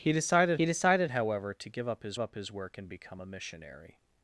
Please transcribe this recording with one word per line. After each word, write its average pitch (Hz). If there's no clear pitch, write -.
He 156
decided 170
he 160
decided, 180
however, 107
to -
give 120
up 113
his 104
up 110
his 98
work 98
and 95
become 92
a 92
missionary. 80